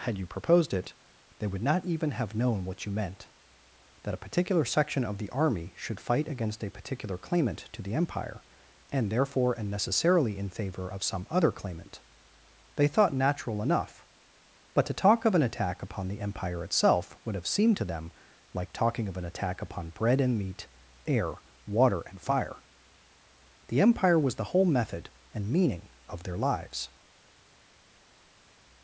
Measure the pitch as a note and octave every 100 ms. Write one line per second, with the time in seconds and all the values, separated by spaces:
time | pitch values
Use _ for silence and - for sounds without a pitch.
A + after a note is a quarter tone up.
0 | - G2 F#2 - - F3 E3 F#2+ - -
1 | - _ _ - G#2 F#2 B2 F3 F3 D#3+
2 | D3+ G#2+ G#2 A2 B2 G#2 F#2 F#2 G#2 G2+
3 | F#2+ F#2+ - _ _ - _ _ _ -
4 | - F#2+ - - F3+ F3+ B2+ - C#3+ C#3
5 | A#2+ G2+ G#2 C3+ D#3 F#2+ E2 - - G#2+
6 | - A#2+ D3+ B2+ A2 G#2 G2+ - - C3
7 | G#2+ F2+ - F3 B2+ - - - F#2+ B2
8 | F3 - E2+ - - - - - - C#3
9 | G#2 A2+ C3+ C#3 B2 A#2 G#2 G2+ - -
10 | E3 F3+ A#2+ F#2+ G2+ - G2 F#2 F#2 F#2+
11 | - F#2 F#2+ F3 D#3 - F#2+ E2 E2+ -
12 | - - - - - - - - C#3+ A3
13 | G3+ C3+ C3+ D3 - G#2 A2+ D#3+ E2+ -
14 | - _ _ _ _ _ _ - - -
15 | F#3+ A3+ A3+ F#3 B2+ - F#2+ E2+ - -
16 | F#2+ G#2 G2+ - F2+ F2 E2 - G3+ F#2+
17 | - - - G2 - - A3+ - F#2 D#2+
18 | E2 - - - _ F#2 F2+ - A#2 A#2
19 | G#2 F2+ F2 - F#2+ F2 F2+ - E2 -
20 | A2+ C3+ B2+ A2+ F#2+ F#2 - - - -
21 | - B2+ F2 - - - - G#2 B2+ F#2
22 | - F#2 - C#3 G2 - - _ _ _
23 | _ _ _ _ - _ - B2 G#3+ A#3
24 | F#3 E3+ C#3 A#2 G#2+ F3+ F#3+ C3 A2+ F2
25 | - - _ A2+ G2+ D#3+ E3+ F2 - -
26 | - E2 F2 F2+ C3+ F#2 E2 - - -
27 | _ _ _ _ _ _ _ _ _ _
28 | _ _ _ _ _ _ _ -